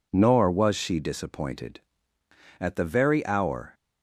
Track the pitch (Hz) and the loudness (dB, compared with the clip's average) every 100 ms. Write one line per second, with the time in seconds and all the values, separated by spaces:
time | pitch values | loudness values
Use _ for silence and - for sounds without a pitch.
0 | _ 95 110 123 92 90 107 98 - 82 | _ 4 6 6 4 2 0 0 -4 -4
1 | 73 71 - - 71 62 60 - _ _ | -4 -8 -10 -8 -8 -8 -12 -16 _ _
2 | _ _ _ _ - - 90 - 85 120 | _ _ _ _ -20 -8 -6 -4 -2 2
3 | 143 151 - 101 87 64 60 _ _ _ | 2 0 0 -2 -2 -4 -10 _ _ _